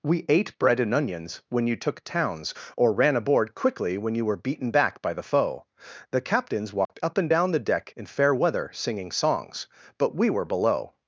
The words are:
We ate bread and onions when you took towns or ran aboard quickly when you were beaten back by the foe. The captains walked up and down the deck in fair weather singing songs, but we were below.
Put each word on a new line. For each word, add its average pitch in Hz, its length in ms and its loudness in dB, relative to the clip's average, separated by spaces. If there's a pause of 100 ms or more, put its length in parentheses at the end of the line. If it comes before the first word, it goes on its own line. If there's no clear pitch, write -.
We 156 260 0
ate - 280 2
bread 123 220 4
and 113 160 2
onions 90 540 -4
when 117 180 0
you 117 80 0
took - 280 -6
towns 104 520 -4 (200)
or 120 160 4
ran 131 240 2
aboard 117 380 2
quickly 101 460 0
when 113 160 -2
you 117 100 0
were 107 100 0
beaten 127 360 -4
back 117 320 0
by 87 120 -2
the - 140 -6
foe. 90 400 -2 (460)
The 127 100 0
captains 110 540 -2
walked 98 280 -2
up 165 140 -2
and 170 140 0
down 170 240 2
the 156 80 2
deck 113 360 -2
in 107 100 -10
fair 139 280 2
weather 117 400 0
singing 101 380 -6
songs, - 560 -2 (320)
but 143 160 2
we 214 140 2
were 196 160 0
below. 90 480 0 (140)